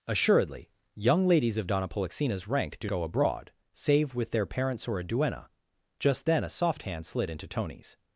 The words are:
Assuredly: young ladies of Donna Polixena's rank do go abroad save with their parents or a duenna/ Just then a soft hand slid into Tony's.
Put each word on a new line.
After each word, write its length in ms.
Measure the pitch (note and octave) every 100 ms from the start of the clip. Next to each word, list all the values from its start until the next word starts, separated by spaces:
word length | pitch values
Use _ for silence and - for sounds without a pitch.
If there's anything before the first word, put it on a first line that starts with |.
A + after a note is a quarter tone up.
| -
Assuredly: 640 | A2 - F3+ F2 C2+ - _ _
young 320 | - G#2+ F3 F#3
ladies 320 | E3+ A#2+ G#2+
of 80 | F2+
Donna 200 | G2 F#2+
Polixena's 600 | - F#2 - C#3+ G2 G2+
rank 320 | C3+ D#2+ -
do 100 | G#2
go 180 | F#2+
abroad 480 | E2 G#2+ B2 A1+ - _ _
save 420 | - - D3 D3
with 160 | B2 A#2
their 140 | A#2
parents 420 | G2 - C3 A#2+ -
or 140 | G2
a 40 |
duenna/ 440 | F2 A#2 C#3+ C2+ - _ _ _ _ _
Just 280 | C#3 C3 -
then 180 | D#3+
a 60 | E2+
soft 320 | - E3+ -
hand 240 | G#2 E2 -
slid 240 | B2+ F#2
into 180 | D#2 D#2+
Tony's. 480 | - F2 A1+ - - _